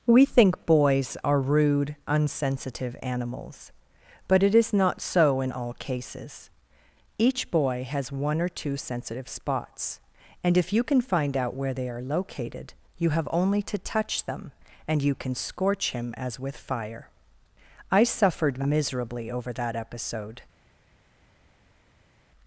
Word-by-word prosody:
We 245 +3 +10
think 205 -9 +5
boys 140 -5 +4
are 145 -1 +3
rude, 145 +1 +2
unsensitive 135 -4 -1
animals, 125 -1 -6 0.6
but 190 0 +5
it 200 +2 +4
is 230 -1 +5
not 190 -3 +3
so 145 -6 +3
in 130 -1 -2
all 120 -1 -6
cases. 125 -2 -8 0.7
Each 250 +2 +2
boy 130 -6 +1
has 140 0 -4
one 145 +3 -1
or 175 - 0
two 145 -5 -5
sensitive 125 -1 -7
spots, - - -4 0.4
and 175 0 +4
if 180 +2 +1
you 230 +3 +4
can 260 0 +3
find 155 - 0
out 125 -1 -1
where 135 -1 -2
they 130 -1 -4
are 120 0 -7
located 140 -3 -5 0.2
you 170 -1 +1
have 155 -1 0
only 195 +4 +2
to 205 +1 -4
touch 215 +3 -2
them - - -8 0.3
and 155 -2 +1
you 140 0 +2
can 130 -1 -5
scorch 195 +8 -1
him 120 -1 -5
as 125 -3 -5
with 135 +1 -6
fire. 115 -3 -7 0.8
I 200 +4 +7
suffered 155 - +1
miserably 125 -6 -1
over 125 0 -5
that 120 0 -3
episode. 115 -1 -7
140 Hz, 140 wpm, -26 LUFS, 125-175 Hz, 0.8 s, We